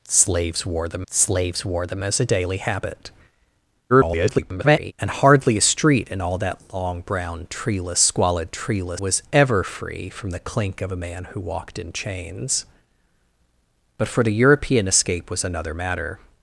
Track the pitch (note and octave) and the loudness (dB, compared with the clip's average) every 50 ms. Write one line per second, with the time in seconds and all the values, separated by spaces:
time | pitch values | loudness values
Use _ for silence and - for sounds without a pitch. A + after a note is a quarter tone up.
0 | _ - - - - - F2+ F2 E2+ E2+ D#2+ - - G2 E2+ E2 E2 E2+ - F2+ | _ 2 4 4 4 4 2 0 0 -2 -4 -4 -6 -4 -4 -4 -4 -4 -6 -8
1 | F#2 _ - - - - G2 F#2 F2+ F2+ F2 - - G2+ F2 F2 F2+ F2 F#2+ G2 | -10 _ 0 0 0 2 2 0 0 0 -4 -4 -4 -4 -2 -2 -4 -4 -6 -4
2 | G2 G2+ - - B2+ - A2+ F#2 F2+ F2 F#2+ F#2+ - A#2+ G2+ G2 - E2+ - - | -4 -4 0 0 2 2 2 0 0 -2 -4 -4 -2 -4 -4 -4 -6 -8 -10 -12
3 | - - - - - _ _ _ _ _ _ _ _ _ _ _ _ _ B2 C3+ | -16 -20 -20 -20 -20 _ _ _ _ _ _ _ _ _ _ _ _ _ 6 6
4 | C3 E2 F2 E2 F2+ G#2+ - C3 A2+ - F#2+ F#2 - C#3+ D3+ D#3 - - - - | 6 6 2 2 0 2 2 0 -2 -2 -8 0 4 4 4 4 2 -8 -8 -6
5 | G#2+ F#2 - - - C#3 C#3+ C#3 - C3 A2 G2+ - - - - - D#3 C#3+ A2 | -4 -4 -2 4 8 8 8 8 6 2 2 4 2 2 2 4 4 4 4 4
6 | F2+ - G#2+ G2 F2+ F2 F#2 F#2 G2+ F#2 - - - - - F#2+ F#2 F2+ F2+ F2 | 2 -2 -6 -4 -2 -2 -2 -2 -2 -4 -4 -6 -12 -10 -8 -4 -4 -4 -4 -6
7 | F2+ - G2+ F2+ F2 E2+ E2 E2 F2 - - - - B2 G#2 F#2+ F2 F2 F2 - | -6 -4 -4 -4 -4 -6 -8 -10 -10 -10 -10 -6 -2 -2 -2 -2 -2 -2 0 2
8 | - - - - G2 F2+ F2 E2+ E2 - - - - - A2+ G2 F2+ F2 E2+ - | 2 2 4 2 2 2 2 0 -2 -6 -8 -8 -4 -2 -2 -2 -2 -4 -6 -4
9 | G2 F#2+ - - - - - C#3+ C#3+ C3 A#2 F#2+ E2+ - - - - E2 E2 F2 | -2 -2 -2 -2 -4 2 4 4 4 6 4 0 0 -2 -6 -10 -10 -10 -10 -10
10 | F#2 F#2 - - - F#2+ F2 F2 _ - - A#2+ G#2 G2 F#2 - - F#2+ F#2+ F2+ | -10 -10 -10 -8 -8 -6 -6 -6 _ -4 -2 -2 -2 -2 -4 -4 -6 -6 -4 -6
11 | F2 F2 E2+ F2+ F2+ - - G#2 F2+ F2 E2+ E2 - - - - F2 E2 - - | -6 -8 -8 -10 -12 -10 -10 -8 -6 -6 -6 -6 -8 -8 -12 -12 -12 -10 -10 -8
12 | - G#2+ F#2+ F2+ E2+ E2+ F#2 G#2 A#2 C3+ - - - - _ _ _ _ _ _ | -8 -8 -8 -8 -10 -10 -10 -10 -6 -4 -4 -4 -6 -10 _ _ _ _ _ _
13 | _ _ _ _ _ _ _ _ _ _ _ _ _ _ _ _ _ _ _ - | _ _ _ _ _ _ _ _ _ _ _ _ _ _ _ _ _ _ _ -4
14 | G#2+ - - B2+ A#2+ A#2 G#2 A2 B2 C3+ D3 C#3+ - - C#3 A#2 G2 F#2+ - - | -4 -2 0 2 2 2 4 6 6 6 6 6 4 0 2 2 2 2 0 0
15 | - - F2+ E2+ - - - - - F#2 F2 E2 D#2+ D#2+ D#2+ E2+ F2+ F#2 F2+ E2+ | 2 0 -4 -4 -6 -8 -6 -6 -4 -4 -4 -4 -6 -6 -6 -6 -4 -4 -4 -4
16 | D#2+ D#2+ F#2+ - - _ _ _ | -6 -8 -8 -12 -16 _ _ _